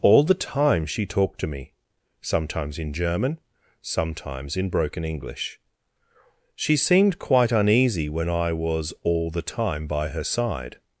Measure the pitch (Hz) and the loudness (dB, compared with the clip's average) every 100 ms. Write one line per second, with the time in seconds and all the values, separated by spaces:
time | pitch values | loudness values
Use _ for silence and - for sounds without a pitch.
0 | 104 113 156 185 - 131 147 90 78 - | 8 6 6 0 0 0 2 2 0 -4
1 | 101 - 95 - 82 69 64 _ _ _ | -2 0 0 0 -6 -6 -12 _ _ _
2 | _ _ - 85 78 82 73 80 78 73 | _ _ -4 -2 -2 -4 -6 -6 -6 -2
3 | 85 87 127 165 _ _ _ _ - - | -2 0 -2 -4 _ _ _ _ -6 -4
4 | 82 80 - 67 71 92 95 87 76 - | -2 -6 -8 -8 -6 -4 -2 0 -2 -2
5 | 80 78 65 57 - - _ _ _ _ | -4 -6 -8 -8 -10 -10 _ _ _ _
6 | _ _ _ _ _ - - 151 - 180 | _ _ _ _ _ -8 0 0 4 4
7 | 202 - - 127 120 113 104 117 131 98 | 4 2 2 4 4 4 4 4 4 0
8 | 73 78 85 85 85 82 82 80 76 - | -2 -2 0 0 0 0 0 -2 -4 -4
9 | 87 82 82 85 - - 113 76 76 76 | 0 0 0 -4 -6 -4 -2 -2 -2 -2
10 | 76 80 73 - 120 69 64 - _ _ | -2 -4 -4 -2 -2 -4 -8 -14 _ _